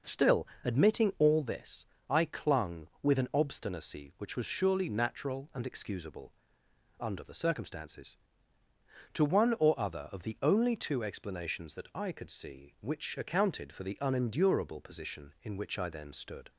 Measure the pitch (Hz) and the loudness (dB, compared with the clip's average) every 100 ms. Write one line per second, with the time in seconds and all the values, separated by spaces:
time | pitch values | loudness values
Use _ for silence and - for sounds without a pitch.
0 | - - 269 104 - - 127 117 202 214 | -2 4 6 6 2 -4 0 6 6 6
1 | 214 - 151 156 127 95 - - - _ | 2 6 6 6 2 -4 -6 -14 -16 _
2 | - 143 170 - - 135 92 85 78 _ | 0 2 2 0 2 4 2 -4 -10 _
3 | 143 131 123 143 147 - 104 87 - 78 | 2 2 2 2 2 0 -4 -4 -6 -10
4 | 71 _ 104 - - - 190 190 180 107 | -12 _ -6 -4 -4 0 2 2 0 0
5 | 120 - 139 131 143 - 113 - - 95 | 0 -2 -6 -6 -6 -8 -6 -6 -4 -4
6 | 78 71 67 _ _ _ _ _ _ _ | -6 -12 -14 _ _ _ _ _ _ _
7 | 120 98 - - 165 156 95 82 78 - | -4 -4 -8 -2 -2 -2 -6 -8 -8 -8
8 | 69 - _ _ _ _ _ _ _ - | -10 -18 _ _ _ _ _ _ _ -20
9 | - - 147 190 240 233 156 147 101 80 | -8 2 4 6 4 6 4 4 -2 -4
10 | 71 95 110 110 139 208 247 233 - 135 | -8 -8 -8 0 4 4 2 0 -2 -2
11 | 107 - 104 92 85 - 80 - - - | -2 -6 -6 -4 -6 -6 -8 -10 -10 -6
12 | 202 - - - 78 67 71 _ 107 151 | -6 -6 -8 -8 -8 -12 -18 _ -6 -4
13 | - - - 180 208 - 71 - 95 - | -4 -6 -2 0 0 -2 -10 -6 -6 -2
14 | 139 127 120 117 190 131 82 76 - - | 0 0 0 2 4 2 0 -8 -10 -10
15 | 78 - 71 _ 104 98 101 - 87 78 | -8 -10 -14 _ -8 -6 -4 -4 -4 -6
16 | 73 - - 73 - | -10 -10 -10 -12 -14